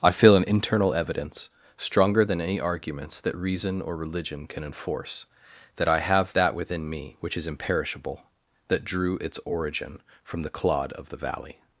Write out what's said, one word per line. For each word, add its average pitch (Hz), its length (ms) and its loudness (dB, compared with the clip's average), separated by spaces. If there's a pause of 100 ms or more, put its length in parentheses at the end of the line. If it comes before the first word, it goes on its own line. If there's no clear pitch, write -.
I 87 80 6
feel 104 240 10
an 92 100 6
internal 104 480 2
evidence, 76 560 -4 (280)
stronger 101 480 4
than 92 160 -2
any 90 180 -2
arguments 78 640 -6
that - 140 -2
reason 92 460 -2
or 85 140 -6
religion 80 520 -8
can - 160 -10
enforce, - 640 -6 (500)
that 85 120 0
I 80 120 4
have 95 340 2
that 92 220 4
within 82 340 -6
me 76 300 -8
which - 180 -4
is 82 100 -4
imperishable; 76 760 -4 (460)
that 90 160 -2
drew 92 340 -2
its - 280 -6
origin 80 540 -6 (240)
from - 180 -8
the 76 80 -4
'clod 71 440 0
of - 160 -16
the 69 80 -10
valley.' 67 440 -8 (200)